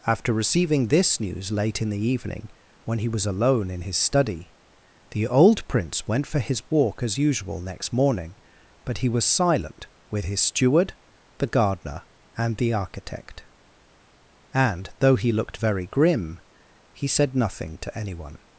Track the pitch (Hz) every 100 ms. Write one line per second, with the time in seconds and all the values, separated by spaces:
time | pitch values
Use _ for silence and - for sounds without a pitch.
0 | - 113 - 110 - 170 175 147 110 156
1 | 190 - 98 87 95 104 107 - 110 101
2 | 113 127 - - - - _ _ - 117
3 | 113 110 98 95 123 127 92 90 87 87
4 | - 139 127 85 87 _ _ _ _ _
5 | _ 107 110 127 185 226 - 120 82 -
6 | - 113 147 151 - 123 - 156 117 -
7 | 117 107 147 131 95 87 92 87 - 120
8 | 139 104 82 - _ _ _ _ - 120
9 | 127 117 - - 180 143 76 - - _
10 | _ 104 85 101 - - 127 151 185 -
11 | _ _ _ _ - 131 104 98 78 73
12 | - _ _ - 117 110 120 110 95 -
13 | - - - - - _ _ _ _ _
14 | _ _ _ _ _ 131 127 87 92 -
15 | 135 123 117 107 - - 113 98 90 135
16 | 165 143 80 80 _ _ _ _ _ -
17 | 139 - 143 127 107 - 85 82 - 113
18 | 104 85 76 69 _